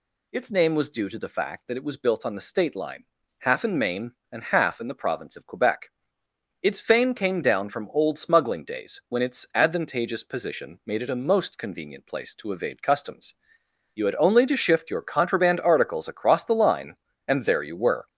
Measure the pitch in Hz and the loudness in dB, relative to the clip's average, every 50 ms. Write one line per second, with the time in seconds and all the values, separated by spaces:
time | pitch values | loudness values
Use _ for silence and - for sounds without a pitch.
0 | _ _ _ _ _ _ - 247 247 - 220 190 165 160 160 151 147 - - 117 | _ _ _ _ _ _ -10 -10 -8 -2 2 2 4 4 4 2 0 0 -2 -4
1 | 101 95 107 107 - 92 _ - 76 67 85 - _ - 120 127 151 147 135 - | -4 -4 -4 -8 -8 -6 _ -4 -4 -4 -6 -14 _ -8 -8 -6 -6 -8 -8 -2
2 | - 120 110 107 - 123 104 101 - - - 190 175 147 - 98 85 69 67 69 | 0 0 0 0 -4 -8 -6 -6 -10 -4 0 0 0 0 -2 -6 -8 -8 -10 -16
3 | _ _ _ _ _ _ _ _ - 131 127 147 - 220 190 147 113 92 87 95 | _ _ _ _ _ _ _ _ 2 2 2 2 0 -2 0 0 0 0 -2 -4
4 | 117 120 _ _ _ _ - 117 - - - 175 113 85 - - 117 123 139 _ | -8 -10 _ _ _ _ -14 -14 -6 0 2 2 2 2 0 -4 -10 -10 -10 _
5 | - 92 80 78 78 71 - - _ - - 90 123 117 85 - - _ _ _ | -2 -2 -2 -2 -6 -16 -16 -18 _ -16 -2 2 2 2 2 0 -10 _ _ _
6 | _ _ _ _ _ _ _ _ _ _ _ _ - 196 202 - - - 220 233 | _ _ _ _ _ _ _ _ _ _ _ _ -2 -2 -2 -2 2 4 4 4
7 | 247 254 247 - 196 185 190 180 135 131 104 95 101 101 - 117 110 98 - 147 | 4 0 0 -2 -2 -2 -2 2 2 2 2 2 -2 -6 -8 -10 -10 -4 0 0
8 | 156 156 143 - - - 170 165 135 113 98 80 71 - 67 64 - - - - | 0 2 0 -4 0 4 4 4 4 2 -6 -6 -6 -10 -10 -10 -10 -12 -14 -16
9 | _ _ 120 120 123 127 - - - _ - - 139 165 160 175 160 143 - 123 | _ _ -2 -2 -2 -2 -2 -6 -6 _ 2 2 2 2 2 -4 -4 -4 -4 -4
10 | 117 104 113 110 - _ - 123 101 82 - - 69 69 85 _ _ - 104 110 | -4 -4 -6 -8 -8 _ -8 -6 -6 -6 -8 -8 -12 -14 -16 _ _ -6 -4 -4
11 | 123 123 127 123 127 151 196 190 - - - - - 104 87 82 78 73 69 67 | -4 -4 -6 -4 0 2 2 2 2 -4 -10 -10 -10 -8 -8 -8 -10 -12 -14 -16
12 | _ - - 69 62 - - - - 107 98 85 85 76 64 _ - - 143 - | _ -10 -8 -8 -8 -10 -14 -10 -8 -8 -6 -4 -6 -6 -6 _ 2 2 2 2
13 | - - - _ - - _ _ _ _ _ _ _ _ _ _ _ _ _ 107 | 0 -10 -12 _ -18 -18 _ _ _ _ _ _ _ _ _ _ _ _ _ 0
14 | 104 101 - - 151 185 214 233 262 254 294 - - - 165 - - - 101 82 | 0 0 2 4 4 6 6 6 4 4 0 -2 4 2 2 2 2 -4 -6 -6
15 | - - - 147 175 180 - 170 180 175 175 175 - 175 165 135 117 - 87 78 | -6 -2 0 0 2 2 2 2 4 2 2 2 4 4 6 6 4 2 0 -6
16 | 78 - - - - 110 147 175 - - 226 220 220 151 90 69 69 73 - _ | -6 -6 -12 0 4 4 4 4 4 0 2 4 4 2 2 0 -4 -12 -16 _
17 | _ _ _ _ _ - 135 143 117 - 90 73 73 71 82 92 110 120 80 57 | _ _ _ _ _ -2 -2 0 2 2 2 2 0 -4 -6 0 2 2 2 0
18 | - _ _ | -4 _ _